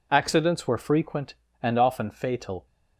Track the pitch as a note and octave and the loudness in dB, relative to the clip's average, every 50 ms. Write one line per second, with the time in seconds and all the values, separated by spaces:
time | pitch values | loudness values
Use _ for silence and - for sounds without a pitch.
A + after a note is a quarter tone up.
0 | _ _ C#3+ C#3+ C#3+ - - E3 D#3 E3+ F3 - - - A#2+ A2 - - D3 D#3 | _ _ 2 2 2 4 0 2 2 2 -2 -2 -2 -4 -4 -4 0 0 0 0
1 | D#3 - - D3 C3+ - - _ _ _ _ _ - A#2+ A#2 A#2+ B2 C3 - - | 0 -2 -8 -8 -8 -10 -16 _ _ _ _ _ -4 -2 2 4 2 2 2 -2
2 | A2+ G2+ - - - B2+ B2 A#2 - - F#2+ F2 _ _ _ _ _ _ _ | -8 -8 -6 -6 -6 -4 -4 -6 -6 -10 -12 -12 _ _ _ _ _ _ _